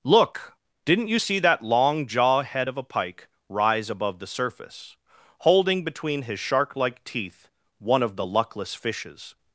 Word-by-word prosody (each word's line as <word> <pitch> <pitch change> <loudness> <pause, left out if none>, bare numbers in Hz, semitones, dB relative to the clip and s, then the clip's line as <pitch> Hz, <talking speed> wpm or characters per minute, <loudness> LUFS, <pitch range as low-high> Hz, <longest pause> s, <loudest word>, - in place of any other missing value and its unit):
Look! - - +4 0.3
didn't 230 -2 +3
you 230 +1 +3
see 200 -3 +1
that 175 -8 +5
long 130 +6 +2
jaw 125 +4 +3
head 130 0 -3
of 130 +1 -6
a 135 - -5
pike 90 -8 -5 0.2
rise 110 +2 +1
above 100 -2 -4
the 95 - -12
surface, 125 +3 -7 0.4
holding 185 +1 +4
between 150 -3 -4
his 105 -5 -7
shark 135 +1 0
like 125 -2 -2
teeth 95 -8 -8 0.3
one 125 +4 +2
of 105 -5 -3
the - - -3
luckless 115 +5 -2
fishes - - -8
125 Hz, 165 wpm, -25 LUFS, 110-150 Hz, 0.4 s, that